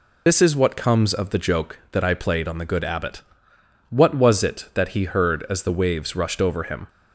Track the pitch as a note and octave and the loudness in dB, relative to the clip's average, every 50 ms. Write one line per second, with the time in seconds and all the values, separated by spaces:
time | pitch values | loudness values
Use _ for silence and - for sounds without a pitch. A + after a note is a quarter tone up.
0 | _ _ _ _ _ E3+ E3+ - F#3 E3 D3 C#3 C3 B2+ - - - B2 A#2 A2+ | _ _ _ _ _ 2 4 6 2 2 4 2 2 0 0 -2 0 2 4 4
1 | A2 G2+ G2+ - G2 F2 - F#2 - - F2 E2 D#2+ - - - _ _ - G2+ | 4 2 0 -2 -4 -4 -4 -2 0 0 0 0 -2 -6 -12 -20 _ _ -4 -2
2 | F#2 F2+ F2+ - - G2 E2+ E2 D#2+ E2 E2 E2 E2+ D#2+ G2 F2 D#2+ D#2+ E2+ D#2+ | 0 0 -2 -2 -2 -2 -2 -2 -2 -4 -6 -8 -6 -4 -4 -4 -2 -4 -6 -6
3 | - C#2 - - _ _ _ _ _ _ _ _ _ _ _ _ _ _ A#2+ B2 | -8 -8 -12 -14 _ _ _ _ _ _ _ _ _ _ _ _ _ _ 4 4
4 | D#3+ - - C3+ B2+ A#2+ G#2+ F2+ G#2 F2 - - - - _ G2 F#2 - - G#2+ | 4 4 6 6 6 6 6 4 0 -2 -4 -6 -18 -6 _ -2 -2 -2 -2 -4
5 | F#2+ F2 - G2 F2+ E2+ E2 D2+ - - G2 F#2 - F#2+ F2 F2 F#2 F2+ E2+ D#2+ | -4 -2 0 0 0 0 0 -4 -4 -6 -6 -4 -2 -2 0 0 0 0 0 -2
6 | D2 - - F2+ E2+ E2 - - G2 F#2 D#2 E2 E2 - D2+ - G2 - _ _ | -4 -6 -4 -4 -4 -4 -2 -2 -2 -2 -2 -4 -8 -8 -10 -10 -12 -18 _ _
7 | _ _ | _ _